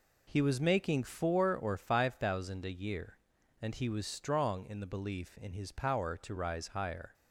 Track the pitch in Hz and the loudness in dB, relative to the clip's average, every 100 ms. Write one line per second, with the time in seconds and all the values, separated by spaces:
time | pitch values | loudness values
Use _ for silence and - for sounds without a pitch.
0 | _ _ - 147 143 127 160 190 185 143 | _ _ -2 2 4 4 4 4 4 2
1 | 117 - 165 180 190 - 107 95 - 120 | 0 0 2 4 4 2 0 -2 2 4
2 | 127 - 104 95 92 95 95 90 104 92 | 4 2 0 0 -2 -6 -6 -4 -4 -4
3 | 85 - _ _ _ _ 110 - 123 107 | -6 -14 _ _ _ _ -6 -2 0 0
4 | 98 - - 151 131 95 92 104 95 98 | -4 -6 0 2 2 0 -6 -8 -6 -4
5 | 101 95 87 - 107 92 95 - 135 127 | -4 -4 -6 -10 -8 -8 -8 -4 0 0
6 | 85 87 - 92 87 82 80 98 92 85 | 0 -4 -6 -4 -2 -2 -4 -4 -4 -6
7 | 85 _ _ | -12 _ _